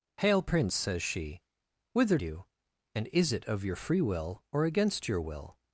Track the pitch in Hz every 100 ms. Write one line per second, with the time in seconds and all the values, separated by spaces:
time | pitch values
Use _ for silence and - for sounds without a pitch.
0 | _ - 202 196 - 170 104 - - 87
1 | - 92 76 78 _ _ _ _ _ 233
2 | 240 170 82 80 - _ _ _ _ 110
3 | - 170 160 113 - 107 98 87 - 180
4 | 127 87 80 98 _ 143 160 160 208 -
5 | - 92 80 76 76 _ _